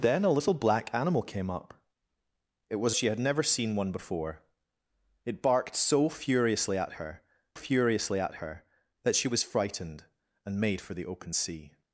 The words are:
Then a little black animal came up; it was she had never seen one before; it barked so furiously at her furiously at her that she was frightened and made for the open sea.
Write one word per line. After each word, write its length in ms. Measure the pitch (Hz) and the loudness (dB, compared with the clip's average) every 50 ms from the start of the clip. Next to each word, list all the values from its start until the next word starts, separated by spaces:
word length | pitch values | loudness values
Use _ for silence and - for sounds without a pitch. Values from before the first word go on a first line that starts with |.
Then 240 | - 120 131 180 208 | 4 4 4 4 4
a 60 | 196 | 4
little 240 | 147 139 147 202 185 | 4 4 4 2 2
black 340 | 143 117 110 107 113 - - - | 4 4 4 4 4 2 -2 -2
animal 260 | 117 139 180 175 123 | 0 2 2 2 2
came 300 | 101 - - 101 92 95 | 0 -2 -6 -4 -4 -2
up; 240 | 90 82 - _ - _ _ _ _ _ _ _ _ _ _ _ _ _ _ _ _ _ _ _ | -4 -6 -8 _ -20 _ _ _ _ _ _ _ _ _ _ _ _ _ _ _ _ _ _ _
it 60 | 110 | -4
was 180 | 101 113 120 110 | 0 0 0 0
she 120 | - 127 | 2 0
had 120 | 110 107 113 | 0 0 2
never 240 | 123 139 143 151 | 0 0 0 2
seen 320 | 147 - - - 117 110 107 | 0 0 0 0 0 0 0
one 160 | 104 98 95 | 0 0 -2
before; 520 | 87 92 - - 95 82 80 78 80 - _ _ _ _ _ _ _ _ _ _ _ _ _ _ _ _ _ | -4 -6 -6 -6 -4 -4 -4 -6 -8 -10 _ _ _ _ _ _ _ _ _ _ _ _ _ _ _ _ _
it 160 | 120 113 - | -8 -8 0
barked 340 | - 135 123 127 123 - - | 2 4 4 4 2 -2 -4
so 360 | - - - 151 139 147 160 | -4 0 2 2 2 2 2
furiously 680 | - - - - 131 123 120 113 107 104 - - 98 | -2 -4 -2 0 2 2 4 2 2 0 0 0 0
at 240 | 95 87 - - - | -2 -2 -4 -6 -12
her 220 | 80 78 78 - _ _ _ _ _ _ _ | -12 -12 -12 -16 _ _ _ _ _ _ _
furiously 640 | - - - 135 127 123 117 113 104 - - 101 95 | -18 -4 0 2 4 4 4 2 2 0 0 0 0
at 240 | 92 - - - | 0 -2 -4 -8
her 220 | 85 78 78 82 _ _ _ _ _ _ _ _ _ | -10 -10 -12 -14 _ _ _ _ _ _ _ _ _
that 100 | 123 110 | 0 0
she 140 | - - | 2 0
was 160 | 135 120 113 - | 0 -2 -2 -2
frightened 640 | - - 113 101 101 - - 92 82 78 76 - _ _ _ _ _ _ _ _ | 0 0 0 0 0 -4 -8 -10 -10 -10 -14 -18 _ _ _ _ _ _ _ _
and 160 | 101 98 101 | -6 -2 0
made 220 | 110 107 98 90 | 2 0 0 -2
for 140 | - - 90 | -4 -8 -8
the 100 | 87 85 | -8 -6
open 300 | - 92 - - 87 82 | -8 -8 -10 -10 -6 -6
sea. 400 | - - - 85 80 76 71 _ _ _ _ | -4 -4 -6 -8 -10 -12 -18 _ _ _ _